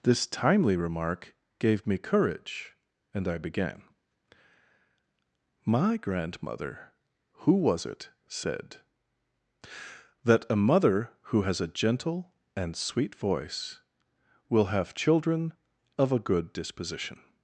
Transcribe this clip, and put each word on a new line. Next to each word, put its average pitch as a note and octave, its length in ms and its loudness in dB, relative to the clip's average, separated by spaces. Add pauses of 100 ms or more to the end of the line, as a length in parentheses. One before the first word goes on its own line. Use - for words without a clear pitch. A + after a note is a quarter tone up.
This A#2+ 220 4
timely C#3+ 500 2
remark E2 600 -4 (240)
gave A2 260 2
me G2 120 0
courage - 760 -2 (380)
and F#2+ 140 -4
I E2+ 100 -2
began: E2+ 460 -4 (1800)
"My D#3+ 340 2
grandmother, E2+ 960 -6 (520)
who D#3 100 6
was B2+ 320 2
it - 240 -12 (180)
said - 500 -8 (1500)
that A2+ 260 6
a A2 60 2
mother A2+ 560 4 (120)
who G#2+ 200 2
has F#2 180 0
a F2+ 80 -2
gentle C3 640 -4 (240)
and E2+ 200 -4
sweet - 380 -4
voice - 680 -6 (680)
will A2 180 4
have F#2+ 280 -2
children E3 600 0 (440)
of C3+ 140 2
a B2+ 80 2
good F2 340 0
disposition? - 680 -10 (220)